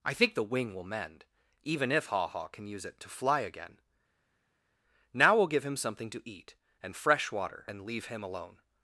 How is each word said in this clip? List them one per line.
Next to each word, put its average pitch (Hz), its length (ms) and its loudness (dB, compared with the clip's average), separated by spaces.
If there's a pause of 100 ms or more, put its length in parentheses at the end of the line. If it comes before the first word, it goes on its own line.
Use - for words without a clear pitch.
"I 147 100 0
think 226 220 4
the 113 80 2
wing 117 300 0
will 92 100 -8
mend, 90 420 -8 (380)
even 139 280 0
if 151 160 2
Haw 92 200 2
Haw 85 200 -6
can 104 180 -12
use 101 200 -8
it - 160 -12
to - 80 -16
fly 139 320 0
again. 87 380 -10 (1300)
Now 160 240 8
we'll 202 120 6
give 147 180 0
him 139 100 -4
something 113 360 -4
to 85 120 -8
eat, - 320 -16 (260)
and 92 140 -10
fresh - 360 2
water, 92 360 -4
and 101 160 -10
leave 113 220 -6
him 110 180 -8
alone. 92 380 -10 (220)